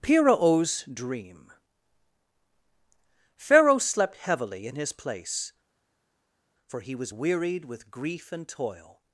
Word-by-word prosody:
PHARAOH'S 170 - +4
DREAM 120 -9 -11 1.8
Pharaoh 290 -1 +7
slept 205 -5 0
heavily 115 - -4
in 125 +4 -10
his 150 -1 -5
place, - - -7 1.2
for - - -10
he 130 0 -10
was 125 -4 -9
wearied 175 +7 -3
with 115 -4 -15
grief 160 +7 -8
and 165 -1 -10
toil. - - -10
160 Hz, 105 wpm, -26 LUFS, 125-180 Hz, 1.8 s, Pharaoh